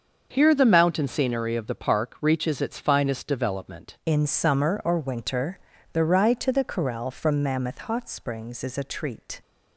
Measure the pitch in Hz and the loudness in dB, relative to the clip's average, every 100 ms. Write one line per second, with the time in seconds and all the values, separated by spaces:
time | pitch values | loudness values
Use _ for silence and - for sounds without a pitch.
0 | _ _ _ - 311 277 247 175 170 165 | _ _ _ 2 4 6 6 6 6 2
1 | 139 - 127 120 113 117 110 117 - 107 | -2 0 0 0 -2 -2 -4 -4 0 0
2 | 117 - 151 156 - 143 131 - - 143 | 0 -2 0 2 0 -2 -4 -2 0 2
3 | 139 131 - 131 113 95 - 85 - - | 2 -2 -4 -2 0 -2 -8 -14 -16 -8
4 | - 151 147 - 160 139 147 202 165 175 | -2 0 0 0 0 2 0 -2 -2 -2
5 | 131 120 - 127 147 190 _ _ _ 165 | -2 -6 -4 -4 -4 -8 _ _ _ -2
6 | 160 185 220 247 - 262 262 - 139 117 | 2 2 2 2 0 0 -2 -2 -2 -2
7 | 127 - 156 147 143 131 127 - - 233 | -6 -2 0 0 0 -2 -4 -6 -6 -6
8 | - - - 113 113 123 131 - 135 - | -6 -10 -8 -8 -8 -8 -6 -6 -6 -6
9 | 147 113 - - _ _ _ | -6 -8 -14 -16 _ _ _